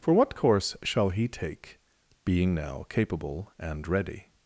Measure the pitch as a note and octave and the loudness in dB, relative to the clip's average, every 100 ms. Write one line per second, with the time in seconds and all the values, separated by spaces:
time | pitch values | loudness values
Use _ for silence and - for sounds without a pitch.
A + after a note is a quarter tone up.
0 | - F3+ C#4+ - C3 G2+ - - - A#2+ | 4 4 4 2 4 4 2 -6 -2 0
1 | G2 F#2 A#2 - E2+ - - - _ _ | 2 0 -4 -4 -8 -10 -18 -20 _ _
2 | _ _ - F2+ F#2 E2+ D2 C2+ - - | _ _ 0 2 2 0 -4 -10 -4 -2
3 | A2 D#2+ D2 D2 G2+ - E2 D2+ D#2 F#2 | -2 -2 -6 -8 -10 -10 -8 -6 0 0
4 | F2+ E2 - _ | 0 -10 -18 _